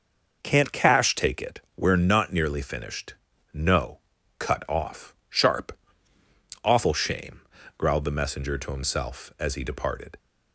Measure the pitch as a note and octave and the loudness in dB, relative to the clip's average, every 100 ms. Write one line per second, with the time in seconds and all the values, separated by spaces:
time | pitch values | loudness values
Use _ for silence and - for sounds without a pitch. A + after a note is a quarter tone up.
0 | _ _ _ _ - C#3+ C#3 - - A#2+ | _ _ _ _ 2 4 4 2 4 6
1 | B2 - C#2 B1+ - - _ - F#2 F2+ | 2 0 -2 -2 -10 -12 _ 0 4 4
2 | F2 G#2+ - F2 D#2 C#2+ C#2 B1+ G1+ - | 4 4 2 0 0 -2 -6 -8 -8 -12
3 | - - _ _ _ D2+ E2 F2+ A#1 - | -14 -20 _ _ _ -2 4 4 2 -12
4 | _ _ _ _ - - - D#2 D2 - | _ _ _ _ -2 -2 0 -2 -2 -10
5 | - _ _ - G#2+ - - - _ _ | -20 _ _ 2 2 2 -8 -18 _ _
6 | _ _ _ _ _ - - A#2+ E2+ D2 | _ _ _ _ _ -4 4 4 4 0
7 | - D#2+ D2+ - _ - - - D#2 D2+ | -2 -6 -10 -20 _ -20 -20 -2 0 2
8 | D2 D2 C#2 D2 C#2 C#2+ C#2+ C2+ C2+ - | 0 -2 -4 -4 -4 -4 -6 -6 -4 -4
9 | A#1+ B1+ - - D2+ C#2 B1+ - C#2 - | -6 -10 -18 -6 -6 -4 -8 -6 -6 -6
10 | - - _ _ _ | -14 -20 _ _ _